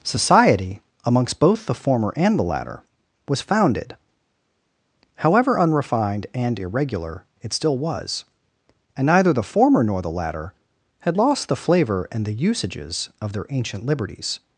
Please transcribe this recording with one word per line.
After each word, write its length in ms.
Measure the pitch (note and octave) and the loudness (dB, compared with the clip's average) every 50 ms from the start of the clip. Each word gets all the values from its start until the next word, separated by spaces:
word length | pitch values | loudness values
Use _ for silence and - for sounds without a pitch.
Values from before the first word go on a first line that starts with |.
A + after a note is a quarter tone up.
| _ | _
Society, 760 | - - C3 - - F3 G#3+ B3 A3+ G2 F#2+ F#2+ F#2 G2 - _ _ _ _ _ | -4 -4 -2 4 6 6 8 8 6 4 2 0 -6 -10 -12 _ _ _ _ _
amongst 340 | A#2+ B2 B2 B2 A#2+ - _ | 2 2 2 2 0 0 _
both 280 | C#3+ E3+ G#3+ A3+ - | 4 4 4 2 -2
the 80 | - A#2+ | -6 -6
former 360 | - - C#3 C3 A#2 A2 G2+ - | -4 -2 -2 0 0 0 -2 -2
and 220 | C#3+ F3 G#3+ A3 | 0 0 2 2
the 60 | D#3 F#2 | 2 0
latter, 380 | F2 D2+ C2+ A#1+ B1 A1 - _ _ _ _ _ _ _ _ _ | -2 -2 -4 -6 -8 -14 -16 _ _ _ _ _ _ _ _ _
was 140 | - C#3 - | -6 -4 -4
founded, 540 | - - G3 A3 G#3 D3+ G#2+ - - - - _ _ _ _ _ _ _ _ _ _ _ _ _ _ _ _ _ _ _ _ _ _ _ _ | -2 -2 0 2 2 2 2 -2 -6 -10 -18 _ _ _ _ _ _ _ _ _ _ _ _ _ _ _ _ _ _ _ _ _ _ _ _
however 420 | - - D#3 F3+ A#3 B3+ C#4 A#3+ - | 0 2 4 4 4 2 2 2 2
unrefined 640 | F3 E3 D#3 D3 C3+ - A#2+ A2+ G#2+ G2+ G2+ G#2 F#2 - - | 2 2 2 0 0 -2 -2 -2 0 -2 -2 -4 -6 -6 -6
and 240 | B2 B2 B2 A#2 | -4 -2 -2 -2
irregular 680 | G2+ F#2+ F2+ G2 B2+ D3 C3+ G#2+ F2 E2 D#2+ D#2+ D2 _ _ _ _ | -4 -6 -6 -4 -4 -4 -2 -4 -6 -6 -8 -10 -12 _ _ _ _
it 120 | - A2+ - | -10 -8 -6
still 240 | - - D#3 C#3 | -2 0 0 0
was; 460 | B2 D3 E3 C3+ E2 E2 - - - - _ _ _ _ _ _ _ _ _ _ _ _ _ _ | 0 -4 -6 -6 -6 -8 -8 -10 -12 -12 _ _ _ _ _ _ _ _ _ _ _ _ _ _
and 80 | - C3+ | -2 2
neither 260 | D3 E3+ F#3+ F#3+ F3+ | 4 4 6 6 4
the 120 | D3+ B2 G#2+ | 2 2 -2
former 400 | - - G3 A#3+ D4 C#4 D#3 A#2+ | -2 2 2 4 6 6 4 4
nor 180 | G#2+ G2+ F#2 | 2 0 -2
the 80 | F2+ E2+ | -4 -4
latter 420 | D#2+ F2+ E2+ D#2+ D#2+ D#2+ D#2 E2+ _ _ _ _ _ _ _ _ _ _ | -4 -4 -4 -4 -6 -8 -10 -12 _ _ _ _ _ _ _ _ _ _
had 140 | - E3+ E3+ | -4 -2 0
lost 320 | F#3+ A3 C#4 C#4+ - - | 2 2 2 2 0 -2
the 80 | - C#3 | -4 -4
flavor 520 | - - - E3+ F3+ D#3 G#2+ G2+ F#2 - - | -2 2 2 2 4 4 2 0 -2 -4 -4
and 160 | - A2+ G#2 | -6 -4 -4
the 80 | G#2 G#2+ | -4 -4
usages 760 | A2 D3+ G#3 A#3 - - F#2 - D#2 D2+ D#2 E2+ - - - _ _ | -2 0 -2 0 -2 -4 -6 -8 -10 -10 -10 -8 -10 -10 -12 _ _
of 120 | G#2+ G#2 G2 | -8 -6 -6
their 120 | G#2 - - | -6 -8 -4
ancient 360 | - A#2+ A2+ - - G2 A2 | -4 -4 -4 -4 -8 -6 -4
liberties. 540 | C3 D#3 C#3 G#2 F#2 - - D#2+ - - - _ _ _ | -4 -4 -4 -4 -8 -8 -12 -10 -10 -10 -10 _ _ _